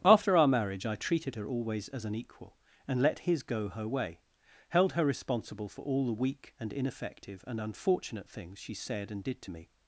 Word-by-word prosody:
After 205 0 +9
our 160 -4 +9
marriage 105 -7 +2
I 110 -2 0
treated 155 +1 -1
her 105 -2 -5
always 110 -4 -2
as 130 -5 -7
an 105 0 -3
equal, 115 - -11 0.3
and 130 -2 +1
let 150 +3 +4
his 170 -7 +1
go 110 -4 -2
her 110 +2 -5
way; 110 -9 -3 0.5
held 180 +2 +5
her 170 -2 +3
responsible 110 -6 -2
for - - -12
all 135 -2 +1
the 115 - +1
weak 130 +5 -3
and 110 -3 -5
ineffective 125 -7 -5
and 115 -3 -4
unfortunate 110 - -1
things 90 +3 -12
she - - -8
said 105 0 -5
and 100 -2 -6
did 130 - -5
to 95 - -9
me. 85 -2 -11
120 Hz, 205 wpm, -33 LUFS, 105-135 Hz, 0.5 s, After